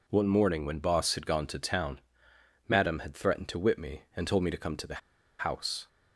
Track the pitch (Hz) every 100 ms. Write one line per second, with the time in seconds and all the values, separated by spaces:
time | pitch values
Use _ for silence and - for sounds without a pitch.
0 | _ 101 101 101 101 80 73 78 87 85
1 | - - 76 78 76 71 - 92 73 67
2 | _ _ _ - _ _ - 117 87 78
3 | 78 - 101 - 92 90 104 - 71 69
4 | _ - 85 98 90 82 85 73 - -
5 | _ _ _ - 82 67 - - - _
6 | _